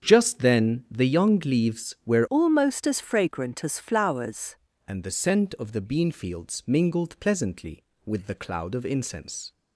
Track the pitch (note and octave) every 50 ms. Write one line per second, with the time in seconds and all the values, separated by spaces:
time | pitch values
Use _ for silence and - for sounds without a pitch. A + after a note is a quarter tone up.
0 | - - G#3 A#3+ A#3 - - - - B2 B2 A#2 A2 A2+ A#2 B2 - _ - A2+
1 | B2+ C3 C#3 E3+ F#3+ G#3+ G#3 F#3+ D3+ C#3+ C3 A#2 A2+ A#2 A2 - - - - _
2 | _ A2 A#2 A#2 A#2 - C4 D4+ E4+ E4 D#4 D4+ C#4 C#4+ - - - D4 C4 -
3 | - - - G#3+ F#3+ D#3+ - - C3 B2 B2+ - - D3+ - - - - A3+ A3
4 | G#3 F#3 C#3+ B2 A#2+ A2 A2 - - - - _ _ _ _ _ _ - G2+ F#2+
5 | F2 - - - - F3+ F#3+ G#3 G3+ F#3+ - - A#2+ G#2+ A2 A2 F#2+ G#2+ C3+ D#3
6 | E3+ E3+ - - - F2+ F2 E2+ E2 - - - _ - B2 D#3 F3+ F3 D#3+ F3
7 | F3 E3+ - _ - G3+ G#3 F3 C3+ F#2+ F2 - - E2 D2+ _ _ _ _ _
8 | _ G2+ G#2+ G2+ F#2+ - G2 _ - - F#2 E2+ E2 F2+ G#2+ B2 B2 - C#3 C3+
9 | A#2 - - E2 D2 - - - - - _ _ _ _ _